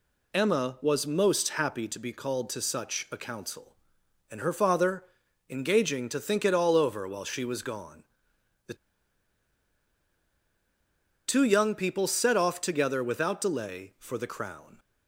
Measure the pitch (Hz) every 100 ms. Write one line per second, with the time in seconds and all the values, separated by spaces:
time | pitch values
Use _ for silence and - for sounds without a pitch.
0 | _ _ _ 180 214 151 127 127 147 147
1 | 147 156 214 107 - - 147 127 110 117
2 | 120 - 139 131 117 127 - 131 107 -
3 | - 123 - 113 - - - _ _ _
4 | _ _ _ 110 135 165 202 175 180 185
5 | - _ _ _ _ 131 135 214 180 135
6 | 123 143 - 208 202 180 175 165 139 104
7 | 95 98 95 - 123 120 - 110 82 78
8 | _ _ _ _ _ _ - - _ _
9 | _ _ _ _ _ _ _ _ _ _
10 | _ _ _ _ _ _ _ _ _ _
11 | _ _ - 262 262 196 214 208 185 190
12 | 185 - 240 220 175 170 - 151 139 131
13 | 120 117 165 196 202 131 104 92 95 _
14 | - 120 120 - 104 78 76 - _ _